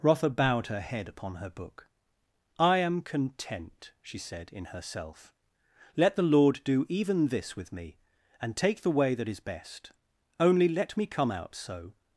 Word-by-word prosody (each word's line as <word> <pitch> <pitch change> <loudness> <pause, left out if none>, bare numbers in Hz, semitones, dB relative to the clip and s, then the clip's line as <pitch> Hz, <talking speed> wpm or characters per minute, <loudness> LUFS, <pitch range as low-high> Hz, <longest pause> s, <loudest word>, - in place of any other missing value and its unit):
Rotha 155 0 +5
bowed 130 -3 +1
her 105 -2 -5
head 90 - -7
upon 95 -2 -11
her 95 +1 -10
book. 85 - -16 0.7
I 175 +3 +6
am 175 -1 0
content! 135 - -7
she - - -12
said 85 +1 -11
in 95 -4 -12
herself. 80 -2 -12 0.6
Let 175 +5 +4
the 195 - +1
Lord 145 -4 +6
do 135 0 +2
even 185 -4 +1
this 130 - -5
with 95 -3 -12
me, 85 -4 -13 0.4
and 115 -2 -6
take 200 - +1
the 180 - +2
way 140 -4 +3
that 115 -2 -5
is 105 -5 -7
best. - - -12 0.5
Only 175 +1 +6
let 185 +7 -3
me 210 0 0
come 140 - -1
out 90 -4 -9
so! 90 +2 -11
135 Hz, 175 wpm, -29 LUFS, -, 0.7 s, I